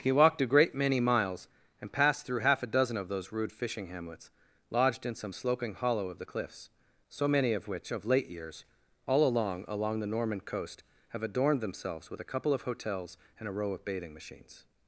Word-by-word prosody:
He 130 - +2
walked 155 +2 +7
a 135 - +3
great 145 +6 +7
many 135 -1 +2
miles 115 -7 +2 0.3
and - - -10
passed 145 0 +4
through 125 -1 -2
half 135 +3 +4
a - - -3
dozen 120 0 +2
of 95 -3 -4
those 95 -1 -5
rude 110 0 -3
fishing 110 -3 -5
hamlets, 85 -2 -11 0.4
lodged 120 0 +2
in 120 - -2
some 105 -4 -8
sloping 125 -1 -2
hollow 115 -6 0
of 90 - -11
the - - -7
cliffs, - - -8 0.4
so 145 - -2
many 140 -5 +3
of 100 - -5
which, - - -6
of - - -4
late 130 +4 +3
years, 80 -2 -11 0.4
all 140 +4 +6
along 105 -7 0
along 105 +1 -2
the 105 0 -4
Norman 110 -3 -1
coast, - - -7 0.3
have 115 - -7
adorned 130 +5 +2
themselves 105 -5 -7
with - - -10
a - - -10
couple 135 +3 +1
of 130 -4 0
hotels 95 -8 -5 0.2
and 110 - -7
a - - -5
row 100 0 -2
of 95 - -8
bathing 90 -5 -6
machines. 80 - -16
115 Hz, 210 wpm, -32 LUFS, 100-130 Hz, 0.4 s, walked